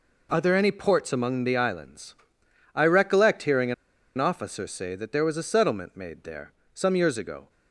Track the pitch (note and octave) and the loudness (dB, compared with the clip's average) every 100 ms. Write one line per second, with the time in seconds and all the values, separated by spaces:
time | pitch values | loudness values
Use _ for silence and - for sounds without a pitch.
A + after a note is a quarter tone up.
0 | _ _ _ D#3+ F3+ F#3 G3+ G3+ G3 F3 | _ _ _ 0 2 4 2 0 2 2
1 | - B2+ B2 B2+ B2 B2 B2 E2+ C2+ - | 2 -2 -2 -2 0 0 0 -4 -12 -20
2 | - - _ _ _ _ _ - D#3+ F3+ | -20 -20 _ _ _ _ _ 0 4 4
3 | G3 G3 G#3+ - D3 C3+ B2 B2 _ _ | 4 4 4 2 0 0 0 -6 _ _
4 | _ C3 D3+ F3 G2+ - F#2 - F2+ F#2 | _ -4 -2 -2 -8 -8 -10 -8 -8 -8
5 | A2 D3 D#3+ D#3 E3 A3 F#3+ G#2 F2 F#2+ | -6 -2 -2 -2 0 2 2 0 -8 -12
6 | F2+ D#2 E2 D2+ D2+ _ _ - F#3+ F#3 | -12 -12 -12 -12 -14 _ _ -2 0 2
7 | E3+ A2 D#2+ C#2+ C#2+ _ _ | 2 0 -8 -12 -16 _ _